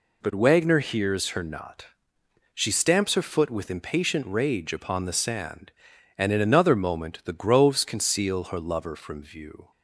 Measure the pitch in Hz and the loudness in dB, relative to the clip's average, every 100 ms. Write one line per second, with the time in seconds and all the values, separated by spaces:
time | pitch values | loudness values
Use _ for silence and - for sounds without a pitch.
0 | _ _ 107 98 123 170 165 160 131 113 | _ _ -6 2 4 4 4 2 2 -2
1 | 98 95 - 98 82 71 - - - _ | 0 -2 -2 -6 -8 -10 -14 -18 -20 _
2 | _ _ _ _ _ - - - - 185 | _ _ _ _ _ -6 -2 0 4 2
3 | 208 196 - - 147 110 92 90 - 160 | 2 0 0 0 0 0 -4 -8 -4 -2
4 | 180 160 120 101 143 110 78 78 - 92 | -2 -4 -2 -2 0 -2 -4 -8 -4 -4
5 | 90 - - 113 78 - - _ - - | -2 -4 -4 -4 -8 -12 -20 _ -20 -20
6 | _ - 98 104 104 147 180 113 90 82 | _ -2 0 2 4 4 6 2 2 -2
7 | 80 - - 82 98 127 143 135 - 110 | -6 -8 -10 -6 4 6 6 4 -4 -4
8 | - - 98 92 85 90 82 82 82 76 | -2 -2 -2 -2 -4 -8 -4 -4 -4 -12
9 | - 76 73 80 78 - 87 _ | -12 -14 -14 -16 -16 -18 -20 _